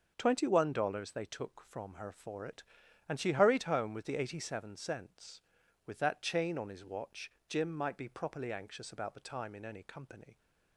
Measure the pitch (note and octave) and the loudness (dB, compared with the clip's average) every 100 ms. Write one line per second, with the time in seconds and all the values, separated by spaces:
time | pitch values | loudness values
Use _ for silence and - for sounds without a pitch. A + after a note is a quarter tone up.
0 | _ - A#3+ B3+ C#4 F3 D#3 B2 G#2 G2+ | _ 2 2 4 6 6 6 4 2 2
1 | G2+ - G#2+ - C3+ - - B2+ G2+ F#2 | -4 -6 -8 -6 -8 -8 -12 -8 -8 -8
2 | G2+ - - G2+ A2 - - - - - | -10 -8 -8 -6 -6 -10 -20 -20 -20 -20
3 | - C#3+ F#3+ C#3+ G3+ C4 - C#3+ A2 A2 | -6 0 2 8 8 8 2 2 2 -4
4 | - C#3+ B2+ E3 - A#2+ G#2+ G2+ - C#3+ | -2 -2 -2 -4 -4 -6 -6 -10 -4 -6
5 | F2+ - - - _ _ _ _ - G#2+ | -6 -18 -18 -18 _ _ _ _ -12 0
6 | D3 - - E3+ E3 D#3+ G#2 F#2+ G2 F#2+ | 2 2 0 2 2 0 -4 -8 -6 -6
7 | - - - _ _ D3+ E3 D#3+ C#3+ - | -6 -10 -14 _ _ 0 0 0 -2 -2
8 | B2 - D#3 C#3+ B2 G2+ G#2 - A#2+ - | -10 -4 -6 -4 -4 -4 -6 -12 -12 -6
9 | G#2 - - C3+ A2 G2+ A2 G#2+ - - | -6 -6 -8 -6 -6 -6 -10 -10 -12 -14
10 | C#3 G#2 G#2 A2+ _ _ _ | -14 -14 -18 -20 _ _ _